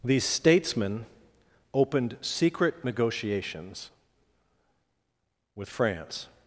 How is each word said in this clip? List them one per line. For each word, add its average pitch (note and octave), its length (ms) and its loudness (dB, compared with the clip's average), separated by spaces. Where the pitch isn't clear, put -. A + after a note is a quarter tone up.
These C3 200 4
statesmen A2+ 800 2
opened C3+ 480 2
secret - 640 0
negotiations G#2 1080 -4
with G2+ 140 -10
France. F#2 600 -2